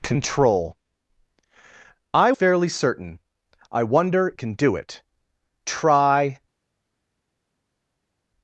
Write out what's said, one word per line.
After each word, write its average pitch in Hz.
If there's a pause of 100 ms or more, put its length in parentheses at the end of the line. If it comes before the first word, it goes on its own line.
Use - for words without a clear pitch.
Control. 110 (1400)
I 196
fairly 180
certain.... 90 (500)
I 117
wonder 180
can 110
do 120
it. - (640)
Try...." 143 (2000)